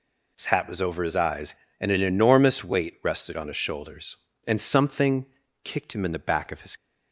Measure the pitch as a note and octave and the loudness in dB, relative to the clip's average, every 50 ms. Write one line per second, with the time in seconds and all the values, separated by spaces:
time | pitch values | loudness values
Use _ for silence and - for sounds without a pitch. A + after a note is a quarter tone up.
0 | _ _ _ _ _ _ _ - - - - F2+ - - F#2 E2+ F#2 F2+ E2+ F2 | _ _ _ _ _ _ _ -10 -2 0 0 0 0 -4 -4 -2 -2 -2 -2 -2
1 | F2 E2 D#2+ F#2 E2+ D#2+ D2+ D2 D2+ - - _ _ _ _ _ - G2 G2 F#2+ | -4 -2 0 0 0 0 -2 -4 -8 -12 -12 _ _ _ _ _ -2 0 2 2
2 | F#2+ F#2+ F#2 G2 A2 A#2+ C3 C3 C#3 C3+ - - - F2 - F#2 E2 E2+ _ _ | 2 2 4 4 6 8 8 8 6 6 4 0 -4 -2 -2 -2 -2 -4 _ _
3 | - E2+ E2 - - - E2 E2 D#2 D2 D2 - - - D#2+ D2 D2 C#2+ C#2+ D2 | -4 -2 -2 -2 -6 -8 -8 -8 -8 -8 -6 -6 -6 -6 -6 -8 -10 -12 -14 -12
4 | - - - _ _ _ _ _ _ - A2 G#2 - - - C3+ C#3 C#3+ - - | -14 -14 -14 _ _ _ _ _ _ -4 -2 0 0 2 4 4 4 2 0 0
5 | C#3+ C#3 C3+ C3 C3 _ _ _ _ _ _ _ _ - - - _ - - G#2+ | 0 2 2 0 -4 _ _ _ _ _ _ _ _ -8 -8 -8 _ -6 -4 -4
6 | F#2+ F2 D#2+ D2+ - - E2 D2+ - - - - - - - - _ _ _ _ | -2 -2 -4 -4 -2 0 0 0 -2 -6 -14 -14 -10 -12 -12 -12 _ _ _ _
7 | _ _ | _ _